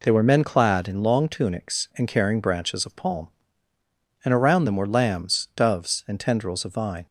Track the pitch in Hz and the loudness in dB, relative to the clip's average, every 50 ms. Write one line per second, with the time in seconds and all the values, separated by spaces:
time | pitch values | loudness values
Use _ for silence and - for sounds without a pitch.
0 | - 127 110 107 107 123 139 151 147 - - 139 117 107 98 92 87 101 95 98 | 4 4 4 4 4 4 4 4 2 2 2 2 4 4 2 0 0 -4 -4 -2
1 | 104 110 120 135 156 156 - - 143 98 87 - _ - - - - _ _ - | 0 2 2 2 0 -2 -2 -2 -2 -2 -2 -6 _ -8 -8 -8 -8 _ _ -4
2 | 123 110 - 120 101 101 110 110 101 98 90 87 87 - - - - - _ - | -4 0 2 0 2 2 0 0 0 0 -2 -2 -4 -6 -6 -6 -8 -8 _ -6
3 | - 185 180 160 143 - _ _ _ _ _ _ _ _ _ _ _ _ _ _ | -6 -4 -4 -4 -10 -12 _ _ _ _ _ _ _ _ _ _ _ _ _ _
4 | _ _ _ _ - 131 127 123 127 143 175 185 160 107 98 98 101 101 107 123 | _ _ _ _ 0 0 2 4 4 4 4 4 2 0 0 0 -2 0 2 2
5 | 123 110 95 85 87 92 - - - _ _ - 117 113 101 87 85 - - - | 2 2 -2 -4 -4 -4 -4 -4 -4 _ _ 0 2 2 2 -2 -4 -6 -8 -6
6 | - - 101 95 - - 120 110 104 92 87 90 - 95 - 117 110 104 90 85 | -6 -8 -8 -4 -2 -2 -2 -2 -2 -4 -6 -6 -8 -6 -6 -6 -6 -4 -6 -10
7 | 85 _ | -12 _